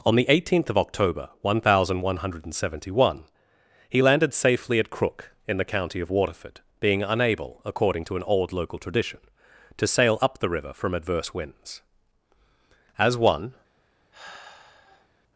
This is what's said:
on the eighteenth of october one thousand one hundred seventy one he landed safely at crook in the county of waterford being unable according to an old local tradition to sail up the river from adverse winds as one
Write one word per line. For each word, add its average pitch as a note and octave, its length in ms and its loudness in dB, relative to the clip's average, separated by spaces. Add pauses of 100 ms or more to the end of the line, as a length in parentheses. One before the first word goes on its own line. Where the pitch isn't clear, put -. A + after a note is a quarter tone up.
on A2 120 4
the B2 140 4
eighteenth E3+ 420 2
of G2+ 80 10
october E2 500 0 (140)
one G#2 180 0
thousand F#2+ 400 4
one F#2 160 -2
hundred E2+ 380 -8
seventy F#2 440 -6
one F2 260 2 (640)
he B2+ 140 0
landed C#3 340 4
safely A#2+ 460 0
at G#2+ 100 -2
crook - 420 -4 (160)
in G2 100 -2
the F#2+ 60 -2
county F#2 360 -4
of F2 120 -6
waterford F#2+ 480 -4 (200)
being G2+ 220 2
unable G#2+ 640 -2
according F#2 380 0
to F#2+ 120 -6
an F2+ 60 -4
old F#2+ 300 0
local F2+ 260 -6
tradition - 400 -4 (580)
to G#2+ 120 -2
sail A#2 340 2
up - 160 -2
the G2 120 -4
river C#2+ 220 -6
from F#2+ 220 -4
adverse E2+ 400 -4
winds - 480 -12 (1120)
as A#2+ 220 2
one G#2+ 400 2 (1800)